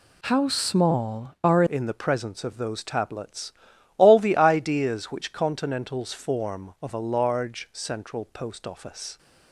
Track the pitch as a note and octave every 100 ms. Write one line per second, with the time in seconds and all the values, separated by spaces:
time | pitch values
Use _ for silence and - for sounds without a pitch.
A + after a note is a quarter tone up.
0 | _ _ - B3+ C#4 - - F#3 F3 C3
1 | A2 A2 B2+ _ E3+ E3+ E3+ C#3+ A#2 -
2 | - C3+ A2+ F#2+ B2 G#2+ A#2 A2 - C3
3 | G#2 G#2+ G2+ - - _ _ _ _ -
4 | G3 A3 G#3 F#3 D#3+ D#3+ D#3+ D3 C3+ A2
5 | - C3+ - - D#3 D3+ D3 C3 B2 C3
6 | A#2 - - B2+ G#2+ F#2+ F#2+ _ C3+ A2+
7 | A2+ A#2+ B2 A#2+ B2 A#2 - - - A2
8 | - A#2+ G#2+ - A#2+ - - F2+ - -
9 | - - _ _ _